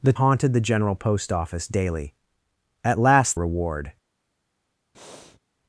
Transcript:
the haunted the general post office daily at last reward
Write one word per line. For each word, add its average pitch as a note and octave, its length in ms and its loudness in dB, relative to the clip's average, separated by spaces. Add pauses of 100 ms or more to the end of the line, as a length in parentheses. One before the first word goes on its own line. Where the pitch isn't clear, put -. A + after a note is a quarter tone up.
the C3 100 4
haunted C3+ 400 2
the A#2+ 80 2
general G#2 360 0
post - 340 -2
office E2+ 380 -6
daily E2 460 -4 (680)
at A2+ 160 0
last C3 380 4
reward E2+ 560 -4 (1800)